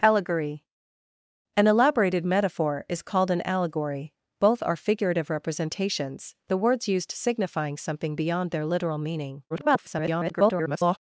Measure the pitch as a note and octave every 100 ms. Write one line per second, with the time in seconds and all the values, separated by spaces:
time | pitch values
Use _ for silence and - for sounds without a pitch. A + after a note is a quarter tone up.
0 | A3 G#3+ F3+ E3 D3+ D3+ _ _ _ _
1 | _ _ _ _ _ - G#3 G#3+ C#4 C#4+
2 | F#3+ F3 F3 F#3 G3 - D#3 C#3+ - E3+
3 | - F#3+ F#3 F3 - F#3 F3 D#3 D3 C#3
4 | D3+ _ _ _ G3+ A#3 - E3+ - A3
5 | F#3+ F3 D#3 D#3 - D3+ D#3 - G3 -
6 | C#3 C3+ - _ _ F#3+ A3 B3+ - F#3
7 | - - A#3+ A#3 F#3 - D3+ C#3+ - D3+
8 | D#3 D3+ D#3+ E3+ F3+ D#3 D#3 F3 E3+ D3+
9 | D3+ D#3+ C#3 C#3 _ - D4 C#4 - D#3+
10 | D#3+ E3 E3 E3+ G#3 F3+ D#3 C#3 F3 F#3+
11 | _